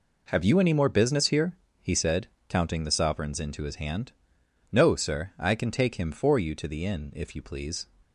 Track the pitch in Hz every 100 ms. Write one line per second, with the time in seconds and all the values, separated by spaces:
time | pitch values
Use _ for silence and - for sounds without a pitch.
0 | _ _ - 95 90 180 180 151 139 104
1 | 120 143 - 147 170 - _ _ - 87
2 | 82 85 - _ _ 92 85 82 78 -
3 | 78 76 76 73 76 71 73 - 76 87
4 | 127 _ _ _ _ _ _ 113 160 85
5 | - 73 90 - 85 110 117 - 127 -
6 | 82 76 139 139 80 76 76 76 92 87
7 | 73 76 85 - - 69 71 78 - _
8 | _